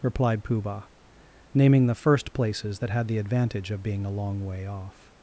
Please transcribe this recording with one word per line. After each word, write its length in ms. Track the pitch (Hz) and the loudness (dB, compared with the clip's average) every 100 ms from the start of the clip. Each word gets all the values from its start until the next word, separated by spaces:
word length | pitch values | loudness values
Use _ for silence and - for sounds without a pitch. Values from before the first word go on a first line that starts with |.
replied 420 | 131 - 123 110 | -2 0 0 0
Pooh 180 | - 113 | -2 -2
Bah, 220 | 104 101 - _ - - - - - | -2 -10 -14 _ -20 -20 -20 -20 -2
naming 340 | 135 139 135 127 | 4 6 8 4
the 80 | |
first 380 | 113 156 143 - | 2 2 2 0
places 460 | - 113 104 107 98 | -4 -2 -2 -8 -6
that 120 | 117 | -2
had 180 | 113 117 | -2 -2
the 100 | 110 | -2
advantage 540 | 101 123 120 104 95 | 0 0 0 -4 -6
of 120 | 104 | -6
being 220 | 104 101 | -4 -4
a 60 | 101 | -4
long 340 | 101 101 98 | -4 -4 -4
way 220 | 98 92 95 | -6 -8 -8
off. 440 | 98 95 - - _ | -10 -12 -16 -20 _